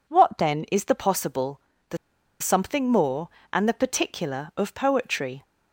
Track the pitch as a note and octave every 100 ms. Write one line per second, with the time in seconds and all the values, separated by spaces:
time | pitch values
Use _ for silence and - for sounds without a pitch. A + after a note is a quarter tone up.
0 | _ E4 F4+ - D#3+ D3 - G3+ - C4
1 | G3 F#3 D#3 C3 C3 C#3 _ _ _ E3+
2 | _ _ _ _ - F#3 F#3 D4 B3+ A#3
3 | C#3+ C3+ E3 _ _ F3+ G#3+ A3+ C4 -
4 | F4+ - D#3 C3 D#3 - G3+ - C4+ C4+
5 | - - C3+ C3+ _ _ _